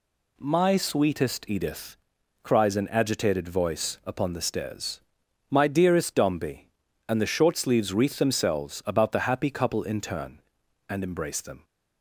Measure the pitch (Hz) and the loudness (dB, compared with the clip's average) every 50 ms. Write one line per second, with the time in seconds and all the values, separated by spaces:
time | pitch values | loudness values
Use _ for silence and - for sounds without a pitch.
0 | _ _ _ _ _ _ _ _ 120 143 156 170 185 190 196 185 - - - 143 | _ _ _ _ _ _ _ _ -4 0 2 2 4 4 2 2 0 -2 0 2
1 | 147 151 139 - 135 120 - - - - 104 92 82 78 76 - - - - _ | 2 2 2 2 0 0 -2 -6 -6 -4 -4 -2 -2 -4 -6 -8 -14 -16 -20 _
2 | _ _ _ _ _ _ _ _ _ - 135 110 107 104 98 101 101 - - 113 | _ _ _ _ _ _ _ _ _ 4 4 6 6 4 2 0 -4 0 0 0
3 | 113 107 107 - - 104 95 92 82 85 85 95 87 85 78 76 - - - - | 0 0 0 0 2 0 0 0 -2 -2 -2 0 0 0 -2 -4 -6 -8 -8 -10
4 | _ - - - 101 90 87 85 78 - - 87 69 64 - - - - - - | _ -12 -4 -4 -4 -4 -2 -4 -6 -4 -4 -4 -6 -6 -10 -10 -10 -10 -10 -12
5 | _ _ _ _ _ _ _ _ _ _ 135 139 143 151 135 160 180 180 175 170 | _ _ _ _ _ _ _ _ _ _ 2 4 4 4 4 4 6 6 6 4
6 | 156 - _ 131 107 95 90 82 80 76 69 - _ _ _ _ _ _ _ _ | 2 2 _ 2 2 2 2 -2 -6 -8 -10 -12 _ _ _ _ _ _ _ _
7 | _ - 113 110 104 - - - 156 170 165 - - 139 123 117 104 92 95 104 | _ -2 0 0 0 -2 2 2 2 2 2 0 0 2 2 2 0 0 0 0
8 | 131 143 - - 151 139 123 - - 92 80 73 73 71 - - - 104 95 110 | 0 0 0 -2 0 0 0 0 0 0 -2 -2 -6 -8 -12 -10 -8 -2 2 2
9 | 110 104 - 104 - 123 127 - - 143 - - 131 117 - 110 - 98 107 104 | 2 2 0 -2 0 0 -2 0 -2 -4 -2 -2 -2 0 0 -2 -4 -2 -4 -6
10 | - - 92 80 71 65 65 - _ _ _ _ _ _ _ _ _ - 101 101 | -4 -6 -6 -6 -8 -10 -14 -20 _ _ _ _ _ _ _ _ _ -8 -6 -6
11 | 95 90 87 85 80 73 71 - - - 67 64 _ _ _ _ _ _ _ _ | -4 -6 -6 -6 -6 -6 -6 -10 -10 -10 -16 -16 _ _ _ _ _ _ _ _